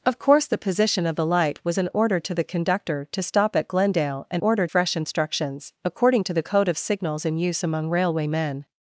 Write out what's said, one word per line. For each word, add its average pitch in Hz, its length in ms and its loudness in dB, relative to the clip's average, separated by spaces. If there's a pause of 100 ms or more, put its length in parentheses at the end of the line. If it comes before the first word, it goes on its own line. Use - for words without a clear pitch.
Of 254 140 0
course 285 300 4
the 208 100 -2
position 196 480 0
of 165 100 0
the 160 120 0
light 170 360 0
was 170 140 0
an 180 160 0
order 208 280 2
to - 120 -8
the 165 100 0
conductor 170 680 -2
to - 100 -4
stop 208 340 0
at 156 120 2
Glendale 170 640 0
and 175 120 -2
order 208 260 2
fresh 180 320 0
instructions, 151 760 -4 (120)
according 240 400 2
to 180 80 -6
the 160 100 0
code 202 300 2
of 170 80 -2
signals 160 480 -4
in 160 100 0
use 170 260 -2
among 160 280 -2
railway 170 360 0
men. 151 380 -2 (180)